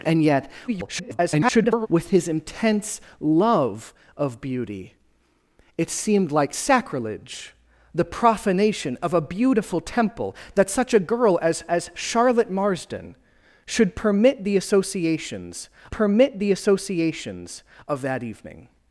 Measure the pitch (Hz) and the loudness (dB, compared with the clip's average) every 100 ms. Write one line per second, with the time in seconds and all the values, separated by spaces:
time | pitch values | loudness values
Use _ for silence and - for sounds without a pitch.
0 | 151 165 156 139 - - - 196 - - | 2 4 4 2 0 -12 -8 -6 -6 -10
1 | 185 - 175 151 226 233 220 226 220 170 | -8 -2 0 2 4 4 2 0 0 0
2 | - 190 170 160 - - 226 208 - - | 2 0 2 -4 -6 -2 0 0 -4 -12
3 | - - 151 156 220 214 127 104 - _ | -16 -4 0 2 4 2 0 -4 -14 _
4 | _ - 143 117 139 127 107 98 92 _ | _ -6 -6 -4 -8 -6 -6 -10 -14 _
5 | _ _ _ _ _ _ _ - 165 - | _ _ _ _ _ _ _ -6 -4 -4
6 | - 202 175 147 143 - - 262 247 139 | 0 2 2 0 0 -2 2 2 2 -8
7 | 110 101 - - - _ _ _ _ 156 | -6 -10 -12 -18 -18 _ _ _ _ -4
8 | - - 240 208 208 180 214 - 143 123 | -4 2 2 2 0 2 2 0 -6 -4
9 | 175 170 147 180 262 220 - 170 - - | -2 -2 -2 -2 2 2 0 -6 -2 0
10 | 220 - 98 - - - 190 - 247 233 | 0 -2 -8 -8 -2 0 2 0 2 2
11 | 160 233 233 175 165 165 - 175 - - | 2 2 4 4 2 0 -2 -2 -2 -10
12 | - 233 247 233 214 190 202 175 - 98 | -2 2 4 4 0 0 0 -2 -6 -12
13 | 85 - _ _ _ _ - - 208 - | -12 -20 _ _ _ _ -6 2 2 2
14 | 220 202 247 262 202 196 - 196 190 196 | 0 4 4 4 -2 -2 2 2 2 -2
15 | 165 156 - 101 87 - - _ - - | -2 -2 -4 -10 -12 -14 -18 _ -16 -2
16 | 110 208 277 196 202 185 - 196 - 175 | 2 4 4 2 -2 0 2 0 0 -2
17 | 165 156 113 90 87 - _ - - 143 | -2 -2 -10 -12 -14 -18 _ -20 -8 -6
18 | 131 127 117 101 80 160 123 _ _ | -4 -6 -8 -12 -16 -20 -20 _ _